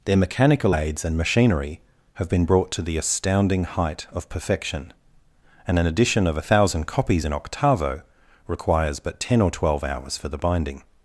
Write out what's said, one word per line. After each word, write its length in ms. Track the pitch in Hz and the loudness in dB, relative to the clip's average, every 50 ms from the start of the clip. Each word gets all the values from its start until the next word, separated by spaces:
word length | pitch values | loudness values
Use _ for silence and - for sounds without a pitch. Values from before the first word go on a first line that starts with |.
| _ | _
Their 120 | - 98 | 2 2
mechanical 580 | 95 95 - - - 127 147 147 139 - 101 | 2 2 2 2 2 4 4 4 4 2 2
aids 320 | 87 76 78 78 78 - - | 2 2 0 -4 -4 -4 -4
and 120 | 85 80 | -2 -2
machinery 640 | 80 82 - - 117 123 120 90 71 71 73 82 - _ _ _ _ _ _ _ | -2 -2 2 2 4 4 4 4 2 -2 -6 -10 -14 _ _ _ _ _ _ _
have 140 | - 95 87 | -8 -4 0
been 160 | 101 90 85 | 2 0 4
brought 260 | 80 95 92 92 - | 4 4 4 4 0
to 100 | - - | -6 -6
the 140 | 85 85 80 | -4 -4 -4
astounding 680 | 78 - - - - - 95 95 98 101 92 95 92 87 | -2 -2 -2 -4 -2 0 0 2 2 2 2 2 0 -2
height 420 | - - - 87 78 78 - - - | -2 -2 -2 -2 -2 -2 -6 -14 -10
of 160 | - 90 - _ | -10 -10 -10 _
perfection, 640 | - 95 - - 101 90 - - - 85 73 - - _ _ _ _ _ _ _ _ _ _ _ _ _ _ | -10 -8 -2 -2 -2 -2 -2 -8 -8 -8 -10 -12 -20 _ _ _ _ _ _ _ _ _ _ _ _ _ _
and 120 | - 90 85 | 0 2 2
an 80 | 85 | 2
edition 400 | 82 80 95 120 - - 117 95 | 2 2 2 2 2 2 2 2
of 100 | 85 76 | 0 0
a 60 | 78 | -2
thousand 440 | - - 107 104 104 90 - 80 78 | 0 2 4 4 4 2 0 -4 -6
copies 400 | - - - 131 - 101 82 76 | -4 -4 -2 0 2 0 0 0
in 80 | 78 | -2
octavo 680 | 73 73 - - - - 147 143 135 92 78 67 65 73 - _ _ _ _ _ _ _ _ | -4 -4 -6 -10 -8 0 2 2 2 2 0 -4 -4 -8 -12 _ _ _ _ _ _ _ _
requires 540 | - 87 - - - 82 80 80 76 73 - | -8 -8 -4 0 0 2 2 2 0 -2 -4
but 180 | _ 85 - _ | _ -10 -8 _
ten 220 | - - 127 117 | -2 2 2 4
or 100 | 104 85 | 4 2
twelve 320 | - - - 80 76 71 | 0 0 0 0 0 0
hours 340 | 73 69 65 65 67 71 - | -2 -6 -6 -8 -8 -10 -12
for 120 | - - 73 | -8 -8 -8
the 100 | 71 71 | -6 -2
binding. 440 | - 87 87 87 80 71 69 67 - _ _ _ | 0 0 0 0 -2 -4 -6 -12 -18 _ _ _